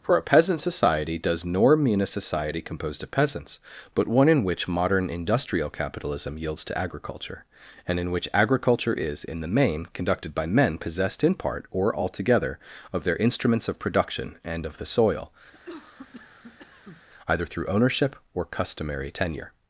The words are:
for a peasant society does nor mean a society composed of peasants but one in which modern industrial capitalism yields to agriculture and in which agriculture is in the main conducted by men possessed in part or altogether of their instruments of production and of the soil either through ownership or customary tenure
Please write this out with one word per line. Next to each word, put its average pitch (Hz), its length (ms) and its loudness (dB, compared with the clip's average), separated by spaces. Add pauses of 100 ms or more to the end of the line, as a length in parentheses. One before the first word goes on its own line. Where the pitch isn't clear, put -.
for 90 160 4
a 82 60 0
peasant 170 360 6
society 80 600 0
does 85 260 0
nor 101 320 4
mean 120 240 2
a 98 60 2
society 80 560 -4
composed 76 420 -8
of - 80 -12
peasants 135 480 -2 (340)
but - 140 2
one 135 220 6
in 139 160 4
which 87 200 -2
modern 90 440 2
industrial 85 600 0
capitalism 73 680 -6
yields 78 260 -6
to - 140 -4
agriculture - 680 -8 (420)
and 87 140 0
in 87 100 -2
which 87 240 -2
agriculture 120 600 2
is 73 320 -4
in 80 160 -6
the 78 60 -4
main 98 440 0
conducted 87 420 -2
by 80 120 -2
men 92 320 2
possessed 90 440 -2
in 180 140 4
part - 340 -6
or 98 240 0
altogether 98 640 0 (360)
of 90 100 -2
their 85 140 0
instruments 117 500 0
of - 100 -4
production - 640 -2
and 82 240 -6
of 76 120 -10
the 82 80 -10
soil - 480 2 (1900)
either 85 160 2
through - 220 -6
ownership 120 500 2 (160)
or 87 140 -2
customary 73 640 -4
tenure - 420 -4 (180)